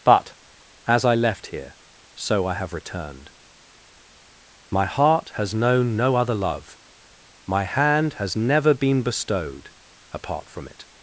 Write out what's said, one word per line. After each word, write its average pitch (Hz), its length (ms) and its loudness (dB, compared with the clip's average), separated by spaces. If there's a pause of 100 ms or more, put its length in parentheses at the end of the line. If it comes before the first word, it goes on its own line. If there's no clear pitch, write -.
But, - 300 6 (540)
as 117 180 4
I 120 100 6
left 117 320 0
here, 69 280 -12 (400)
so 101 300 -2
I 90 100 -2
have 92 180 -6
returned. 73 560 -10 (1400)
My 98 160 0
heart 151 500 2
has 101 180 -4
known 120 420 2
no 127 200 2
other 123 200 0
love, 85 420 -6 (720)
my 98 180 0
hand 147 480 0
has 101 220 -6
never 139 380 2
been 135 280 2
bestowed 85 720 -4 (420)
apart - 360 -8
from 71 180 -12
it. - 200 -18 (180)